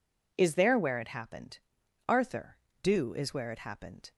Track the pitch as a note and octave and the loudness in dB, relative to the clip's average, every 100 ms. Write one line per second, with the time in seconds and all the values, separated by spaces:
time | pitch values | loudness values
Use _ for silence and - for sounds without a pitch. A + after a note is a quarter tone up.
0 | _ _ _ - F3+ E3 G#3 B3+ D#3 A#2+ | _ _ _ 2 2 6 4 4 2 -2
1 | A2 B2+ A2 C#2+ - - _ _ _ _ | -4 -8 -10 -12 -14 -18 _ _ _ _
2 | - B3 A#3+ - - - _ _ F3 G3+ | 0 2 2 -6 -8 -20 _ _ 2 2
3 | A#2+ F#2 C#3 C#3+ A#2 A2+ A#2 G#2 E2+ G2 | 0 -4 -4 -4 -6 -8 -10 -10 -12 -16
4 | - | -18